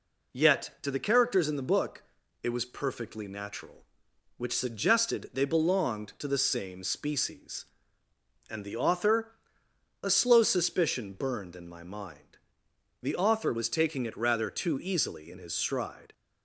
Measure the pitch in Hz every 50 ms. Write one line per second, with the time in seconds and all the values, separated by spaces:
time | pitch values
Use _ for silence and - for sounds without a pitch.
0 | _ _ _ _ _ _ - 123 147 151 135 - - - - _ - 143 131 131
1 | - - 220 247 240 240 - 190 156 147 151 139 131 131 190 202 135 120 - -
2 | _ _ _ _ _ _ _ _ - 120 120 123 117 - - - 143 135 - -
3 | - - - 110 104 98 98 101 101 101 - - - 76 71 - - _ _ _
4 | _ _ _ _ _ _ _ - 120 120 - - 131 120 113 107 110 180 226 220
5 | - - 127 107 101 - - 131 143 139 160 165 160 170 185 196 165 127 110 104
6 | 107 104 - _ - 139 139 135 - - - 120 98 95 92 92 92 - - -
7 | - 147 147 135 - - 80 73 - - - - - _ _ _ _ _ _ _
8 | _ _ _ _ _ _ _ _ _ - 113 107 98 101 104 113 131 165 180 175
9 | - 208 220 226 226 - _ _ _ _ _ _ _ _ _ _ _ _ _ _
10 | - 196 - - - 247 240 233 220 - - 180 - - - 147 131 - - 131
11 | 110 95 95 - 135 135 127 110 95 90 85 90 90 85 85 85 85 90 98 104
12 | 101 87 76 - - _ - _ _ _ _ _ _ _ _ _ _ _ _ _
13 | - 131 160 175 185 214 220 214 - 151 120 117 113 - - 160 160 - - 135
14 | 123 113 104 104 113 120 120 110 113 101 - - - 180 143 139 170 185 196 160
15 | - 110 85 78 78 82 87 92 90 85 - - - - 139 131 110 82 - -
16 | - - - _ _ _ _ _